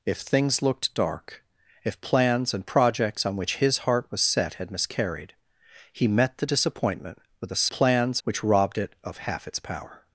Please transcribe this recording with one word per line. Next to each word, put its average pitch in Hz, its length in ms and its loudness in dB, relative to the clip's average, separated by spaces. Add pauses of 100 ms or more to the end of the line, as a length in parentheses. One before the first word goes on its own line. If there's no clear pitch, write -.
If - 140 -2
things 139 460 0
looked - 320 -2
dark, - 480 -4 (400)
if - 180 -4
plans 127 540 2
and 95 100 -6
projects 120 580 2
on 98 120 -2
which 92 220 -4
his 139 220 2
heart 123 300 0
was - 120 -4
set - 340 0
had 92 160 -8
miscarried, 87 640 -4 (600)
he 123 140 2
met 117 320 2
the - 80 -2
disappointment - 720 -2 (240)
with 95 100 -8
a - 180 -2
plans, 127 540 2
which - 200 -4
robbed 101 360 4
it 101 240 -6
of - 160 -10
half - 280 -6
its - 120 -10
power. - 560 -10